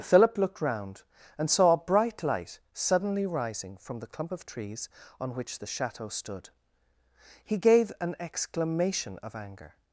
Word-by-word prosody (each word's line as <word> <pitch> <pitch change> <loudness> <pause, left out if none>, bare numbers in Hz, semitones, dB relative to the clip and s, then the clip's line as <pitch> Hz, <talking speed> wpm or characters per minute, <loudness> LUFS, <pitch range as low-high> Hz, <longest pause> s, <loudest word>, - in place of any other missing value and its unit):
Philip 225 +4 +7
looked 195 0 -1
round, 105 -9 -4 0.3
and 155 +1 -1
saw 175 +1 +7
a 170 0 -1
bright 215 +4 +2
light - - -3
suddenly 200 +1 +1
rising 110 - -5
from 115 - -10
the 115 - -11
clump 155 +8 -8
of 180 -2 -8
trees 110 0 -8 0.3
on 130 -1 -6
which 125 -2 -7
the 105 - -11
chateau 115 -1 -5
stood. 100 -3 -8 0.9
He 215 - -2
gave 230 +3 +6
an 175 0 -4
exclamation 165 - -2
of 110 +1 -13
anger. 100 -3 -13
160 Hz, 155 wpm, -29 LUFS, -, 0.9 s, Philip